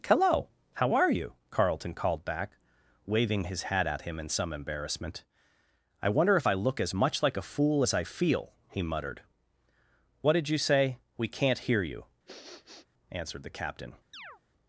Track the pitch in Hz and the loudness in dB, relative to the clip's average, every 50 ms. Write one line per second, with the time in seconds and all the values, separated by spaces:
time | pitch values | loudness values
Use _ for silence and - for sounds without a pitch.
0 | - - 208 311 381 381 311 - - _ _ _ _ _ _ - 131 127 202 262 | 4 4 4 6 6 4 4 2 0 _ _ _ _ _ _ 0 2 2 4 4
1 | 359 359 247 87 76 60 - _ _ _ - - 101 90 80 80 - 87 82 - | 4 4 2 0 -2 -4 -8 _ _ _ 2 2 4 4 2 0 -4 -6 -6 0
2 | - 92 85 78 - - 82 80 95 104 _ _ _ _ _ _ _ _ _ _ | 0 0 0 0 -2 -6 -4 -4 -4 -6 _ _ _ _ _ _ _ _ _ _
3 | _ - 107 113 120 101 107 101 90 87 95 90 - - 98 95 90 78 73 76 | _ 0 2 2 4 2 2 0 0 -2 -4 -6 -4 0 0 0 2 0 -2 -4
4 | - 85 80 80 78 76 - - 92 85 78 73 71 76 76 73 73 73 - - | -4 -6 -6 -6 -6 -4 -2 -2 -2 -2 -4 -6 -6 -6 -6 -6 -6 -6 -6 -6
5 | 82 82 - - _ _ _ _ _ _ _ _ _ _ _ _ _ _ _ _ | -6 -8 -8 -10 _ _ _ _ _ _ _ _ _ _ _ _ _ _ _ _
6 | - 101 104 135 175 196 202 175 - 113 98 95 101 127 - - 98 87 - 95 | -2 0 2 4 4 4 4 4 4 2 2 2 0 0 0 0 -2 -2 2 2
7 | 123 151 - - - 139 - 98 90 - - - 147 147 151 147 131 113 - 92 | 2 2 2 0 -2 0 0 -2 -8 -6 0 0 2 2 4 2 2 2 2 -2
8 | 87 - - - 175 170 120 76 53 - _ _ _ _ - 101 87 82 80 78 | -2 -4 -2 0 2 2 2 0 -2 -8 _ _ _ _ -4 -4 -2 -2 -2 -4
9 | 69 69 60 - - _ _ _ _ _ _ _ _ _ _ _ _ _ _ _ | -4 -6 -10 -10 -16 _ _ _ _ _ _ _ _ _ _ _ _ _ _ _
10 | _ _ _ _ - 147 160 175 147 143 156 143 - - 147 135 135 131 123 - | _ _ _ _ 2 2 2 2 2 0 -2 0 2 2 4 4 4 2 -2 -8
11 | _ _ _ - 117 107 - - 139 135 123 - - - 123 107 90 76 62 57 | _ _ _ -4 -4 -4 0 0 2 2 2 0 2 2 2 2 2 -2 -6 -10
12 | - _ _ _ _ - - - - - - - _ - - - _ _ _ _ | -12 _ _ _ _ -20 -18 -18 -18 -18 -20 -20 _ -20 -20 -20 _ _ _ _
13 | _ _ - 90 82 - - 71 69 - - - 82 73 73 - - 60 - - | _ _ -8 -8 -8 -8 -10 -12 -12 -12 -8 -6 -6 -6 -6 -8 -12 -14 -14 -18
14 | _ _ - - - - - _ _ _ _ _ _ | _ _ -20 -18 -18 -18 -20 _ _ _ _ _ _